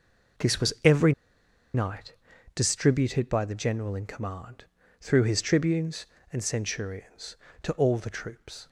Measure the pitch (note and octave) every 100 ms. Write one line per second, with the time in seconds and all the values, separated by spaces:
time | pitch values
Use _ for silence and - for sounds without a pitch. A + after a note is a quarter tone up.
0 | _ _ _ _ A#2 - A#2+ - D#3 C#3+
1 | D#3+ D3 _ _ _ _ _ B2 G2+ -
2 | - _ _ - - - A#2 - D3 C3+
3 | B2+ - B2+ A2+ G#2 G#2 A#2 A2 G#2+ G2
4 | G#2 - G#2 F#2+ F2+ - - _ _ _
5 | - C3 A2+ G#2+ - D#3+ E3 E3 D#3+ -
6 | - _ _ B2+ - A#2 G#2+ - G2 F#2+
7 | - _ - - - - - D#3+ C3 A#2+
8 | - - G#2 A#2 - - -